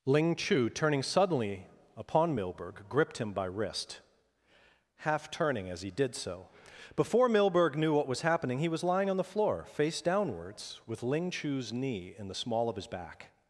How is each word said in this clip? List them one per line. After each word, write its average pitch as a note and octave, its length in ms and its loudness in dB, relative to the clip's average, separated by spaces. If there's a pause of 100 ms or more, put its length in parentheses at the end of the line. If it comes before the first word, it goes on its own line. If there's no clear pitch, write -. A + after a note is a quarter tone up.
Ling D#3 280 4
Chu, D3 320 2
turning C#3+ 360 2
suddenly B2 640 2 (280)
upon D#3+ 400 2
Milburgh, F#2+ 540 -6
gripped D3 300 0
him G#2+ 160 -4
by G2 100 -2
wrist, F#2 560 -6 (960)
half D3+ 340 -2
turning B2 380 -2
as F2+ 140 -8
he F#2+ 80 -6
did B2 260 0
so. F#2 320 -10 (480)
Before A3+ 320 4
Milburgh F3+ 480 4
knew D#3 180 2
what D3 140 2
was B2+ 140 -2
happening, C#3 380 0
he E3+ 100 0
was D#3+ 120 -2
lying F#3 280 2
on F#3+ 80 0
the F#3 60 -2
floor, C3+ 420 -2
face D#3 340 -2
downwards, A#2 840 -4
with A2+ 160 -6
Ling A#2+ 300 0
Chu's C3 440 -4
knee A2 420 -4
in G#2 120 -10
the F#2 80 -8
small A#2 340 -2
of G#2+ 80 -2
his G2 120 -8
back. F2 440 -12 (180)